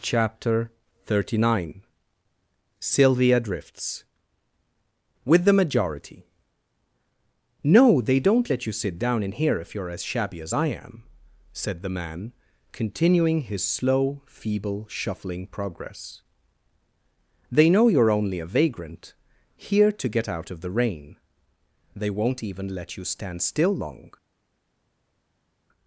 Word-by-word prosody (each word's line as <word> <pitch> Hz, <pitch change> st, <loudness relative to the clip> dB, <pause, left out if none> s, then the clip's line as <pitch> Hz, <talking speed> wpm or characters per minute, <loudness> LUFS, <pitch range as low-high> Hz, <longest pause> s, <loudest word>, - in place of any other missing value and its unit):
CHAPTER 115 Hz, 0 st, 0 dB, 0.3 s
thirty 110 Hz, +2 st, +1 dB
nine 95 Hz, -2 st, -4 dB, 1.0 s
SYLVIA 125 Hz, -2 st, +4 dB
DRIFTS 105 Hz, -5 st, -7 dB, 1.2 s
WITH 170 Hz, +6 st, +5 dB
THE 200 Hz, -, +7 dB
MAJORITY 105 Hz, -, -1 dB, 1.4 s
"No, 215 Hz, -, +7 dB
they 130 Hz, +4 st, +2 dB
don't 225 Hz, -, +3 dB
let 125 Hz, -1 st, -1 dB
you 110 Hz, -, -3 dB
sit 100 Hz, -4 st, -4 dB
down 120 Hz, 0 st, -1 dB
in 95 Hz, -, -5 dB
here 155 Hz, +7 st, 0 dB
if 80 Hz, -, -13 dB
you're 95 Hz, -4 st, -6 dB
as 85 Hz, -, -7 dB
shabby 100 Hz, -9 st, -4 dB
as 80 Hz, -, -5 dB
I 160 Hz, +2 st, +1 dB
am," 115 Hz, -4 st, -8 dB, 0.5 s
said 85 Hz, -, -6 dB
the 95 Hz, -, -6 dB
man, 90 Hz, +5 st, -7 dB, 0.4 s
continuing 160 Hz, -, +2 dB
his 100 Hz, -7 st, -4 dB
slow, 135 Hz, +5 st, 0 dB
feeble, 105 Hz, -3 st, -5 dB
shuffling 95 Hz, -3 st, -6 dB
progress. 100 Hz, -3 st, -10 dB, 1.3 s
"They 155 Hz, +6 st, +6 dB
know 225 Hz, +6 st, +6 dB
you're 120 Hz, -, +5 dB
only 105 Hz, -4 st, -1 dB
a 80 Hz, -, -6 dB
vagrant, 85 Hz, -, -2 dB, 0.4 s
here 210 Hz, +1 st, +3 dB
to 205 Hz, -11 st, -4 dB
get 115 Hz, +1 st, -2 dB
out 85 Hz, +2 st, -6 dB
of 85 Hz, -3 st, -10 dB
the 90 Hz, -, -7 dB
rain. 95 Hz, -10 st, -3 dB, 0.8 s
They 105 Hz, 0 st, -3 dB
won't 115 Hz, +5 st, -2 dB
even 95 Hz, -2 st, -7 dB
let 85 Hz, 0 st, -9 dB
you 95 Hz, -, -9 dB
stand 90 Hz, -3 st, -6 dB
still 175 Hz, -, +2 dB
long." 75 Hz, -, -9 dB
110 Hz, 125 wpm, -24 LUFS, 95-135 Hz, 1.4 s, THE